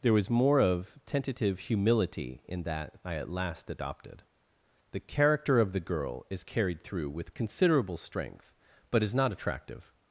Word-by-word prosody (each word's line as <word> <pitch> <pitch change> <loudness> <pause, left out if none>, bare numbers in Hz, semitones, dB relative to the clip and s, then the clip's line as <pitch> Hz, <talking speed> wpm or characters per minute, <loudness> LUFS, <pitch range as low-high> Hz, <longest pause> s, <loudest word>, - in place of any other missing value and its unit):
There 120 -3 +5
was 105 -3 +3
more 130 +4 +5
of 90 +5 +2
tentative 125 -9 -1
humility 100 - +1
in 90 -1 -5
that 80 -2 -6
I - - -4
at - - -5
last 90 -2 -5
adopted. - - -9 0.7
The - - -5
character 145 -3 +4
of 100 -4 +3
the 95 - +1
girl 80 -7 -4
is 95 -3 -5
carried 90 -5 -1
through 80 -7 -5
with 85 +3 -8
considerable 120 - +3
strength, 80 - -8 0.4
but 115 -3 +4
is 105 - 0
not 135 0 +3
attractive. 100 - -7
100 Hz, 160 wpm, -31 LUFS, 85-125 Hz, 0.7 s, There